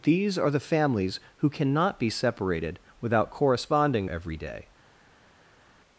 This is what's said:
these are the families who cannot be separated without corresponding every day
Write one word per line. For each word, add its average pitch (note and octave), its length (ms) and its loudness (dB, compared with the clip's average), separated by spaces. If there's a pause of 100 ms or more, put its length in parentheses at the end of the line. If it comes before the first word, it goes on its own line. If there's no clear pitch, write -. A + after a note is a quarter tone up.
these F#3 340 2
are C#3+ 120 2
the C#3+ 100 0
families B2+ 600 0 (180)
who D3+ 120 2
cannot D3 500 0
be A#2 100 0
separated F#2 720 -2 (220)
without A2 280 2
corresponding C3+ 800 0
every E2 320 -6
day C#2+ 320 -12 (1300)